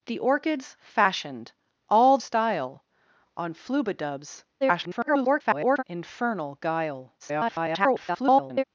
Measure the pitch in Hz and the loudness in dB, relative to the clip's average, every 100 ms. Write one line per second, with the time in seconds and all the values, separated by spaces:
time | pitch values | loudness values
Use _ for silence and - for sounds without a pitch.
0 | - 226 240 285 320 302 262 - - - | -8 -2 0 0 0 -4 -6 -20 -4 2
1 | 196 180 147 127 117 _ _ _ _ 214 | 2 2 -8 -12 -14 _ _ _ _ 6
2 | 254 269 - 226 226 180 131 139 _ _ | 6 4 2 -2 0 -2 -4 -10 _ _
3 | _ _ _ - 170 160 - 277 214 180 | _ _ _ -8 -8 -8 -2 -2 -2 -4
4 | 147 139 147 - _ _ 269 175 170 180 | -6 -6 -12 -20 _ _ 0 0 -2 -6
5 | 240 285 247 285 - 147 208 277 262 175 | 0 2 2 2 2 0 2 0 -2 -10
6 | 165 - 240 202 143 143 165 165 160 135 | -10 -6 -4 -2 -6 -6 -2 -2 -2 -6
7 | 127 _ - 147 226 - 165 165 196 233 | -12 _ -6 -2 -2 -2 -4 0 2 0
8 | - 175 247 269 269 262 269 | -4 -2 4 4 2 -4 -4